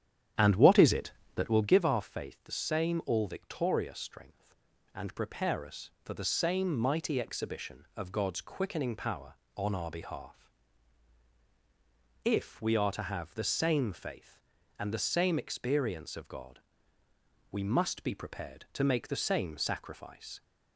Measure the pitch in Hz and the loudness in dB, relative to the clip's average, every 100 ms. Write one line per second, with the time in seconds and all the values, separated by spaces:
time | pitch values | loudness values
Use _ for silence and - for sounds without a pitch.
0 | _ _ _ - 104 95 147 208 143 71 | _ _ _ 6 6 10 10 10 8 6
1 | - - - - 90 110 104 190 170 117 | -4 -16 -10 -4 2 2 6 4 4 0
2 | - - 69 - - - - 156 165 170 | -2 -8 -10 -12 -10 -8 -2 -2 0 -2
3 | - 113 101 87 _ - 180 147 76 - | 0 0 0 -6 _ -4 0 0 -2 -8
4 | - - - _ _ _ _ _ _ - | -12 -12 -18 _ _ _ _ _ _ -8
5 | 95 - 107 - 185 104 73 - - _ | -8 -4 -6 -2 -2 -2 -6 -12 -16 _
6 | - 90 98 - 165 185 190 135 123 160 | -10 -6 -4 0 0 0 0 2 2 0
7 | - 131 120 - 98 78 - 65 - - | -2 -4 -4 -6 -6 -6 -10 -14 -14 -8
8 | 92 104 98 90 - - 190 165 127 113 | -4 0 0 -2 -12 -6 -4 -2 -2 -2
9 | 120 80 71 - _ - 101 95 82 82 | -4 -6 -10 -20 _ -4 -2 0 -2 -6
10 | - 73 67 - _ _ _ _ _ _ | -8 -10 -12 -20 _ _ _ _ _ _
11 | _ _ _ _ _ _ _ _ _ _ | _ _ _ _ _ _ _ _ _ _
12 | _ _ 233 226 - - 110 110 104 - | _ _ 0 0 -2 -4 2 4 2 0
13 | 101 95 87 - 104 - 165 151 120 90 | -4 -4 -4 -4 -4 0 2 2 0 -2
14 | 78 67 - - _ _ _ - 104 104 | -10 -12 -18 -20 _ _ _ -6 -4 -2
15 | - 170 185 160 - - 120 147 123 82 | -2 0 2 0 -2 -8 0 0 0 -4
16 | 73 85 76 73 64 64 _ _ _ _ | -8 -12 -10 -10 -10 -18 _ _ _ _
17 | _ _ _ _ _ 101 98 135 180 - | _ _ _ _ _ -4 0 0 0 -4
18 | 131 101 - - 76 67 - - 139 123 | -6 -6 -10 -10 -10 -12 -16 -2 0 0
19 | - 139 - 185 87 73 - 98 - - | -2 -6 -2 -2 -2 -4 -4 -4 -8 -12
20 | 73 - - - _ _ _ | -14 -14 -18 -18 _ _ _